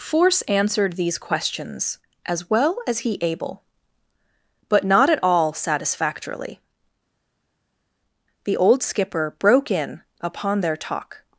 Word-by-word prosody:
Force 360 +4 +3
answered 200 -2 +1
these 170 -2 -2
questions - - -3 0.3
as 175 0 -4
well 290 - +2
as 235 0 -2
he 220 -4 -2
able, 165 -1 -4 1.1
but 205 -2 +3
not 195 +10 +5
at 315 - +2
all 175 -4 +3
satisfactorily. - - -3 1.8
The 200 - -1
old 240 +8 +5
skipper 170 -9 -2
broke 260 +8 +4
in - - -3 0.2
upon 200 +4 -2
their 165 -4 -1
talk. - - -8
200 Hz, 115 wpm, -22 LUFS, 175-240 Hz, 1.8 s, not